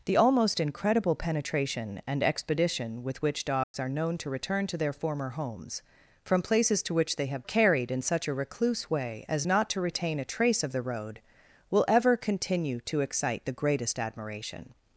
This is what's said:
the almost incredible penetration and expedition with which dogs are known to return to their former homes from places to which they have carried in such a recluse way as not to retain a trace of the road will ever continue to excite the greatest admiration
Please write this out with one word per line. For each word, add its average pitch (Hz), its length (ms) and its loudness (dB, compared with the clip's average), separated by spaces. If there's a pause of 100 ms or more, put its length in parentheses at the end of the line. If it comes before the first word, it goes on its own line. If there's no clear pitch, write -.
the 190 120 2
almost 240 420 4
incredible 185 540 2
penetration 139 920 -2
and 139 160 0
expedition 143 800 0
with 131 180 -4
which 147 240 -2
dogs 135 340 -2
are 131 100 -2
known 165 300 -2
to 139 120 -6
return 196 360 -2
to 175 100 -6
their 151 160 0
former 143 380 -4
homes 120 520 -8 (400)
from 185 180 2
places 220 420 2
to 170 120 -2
which 160 220 2
they 139 100 0
have 131 180 -6
carried 165 500 4
in 127 100 0
such - 240 0
a 147 80 -2
recluse 220 560 -2
way 120 380 -2
as 151 180 0
not 196 260 2
to 190 100 -4
retain 170 380 -2
a 131 60 -4
trace - 380 2
of 131 100 -2
the 131 100 0
road 110 380 -6 (480)
will 202 180 4
ever 240 300 6
continue 175 640 -2
to 151 200 -2
excite 135 440 -2
the 131 80 -2
greatest 135 460 0
admiration 110 760 -8 (240)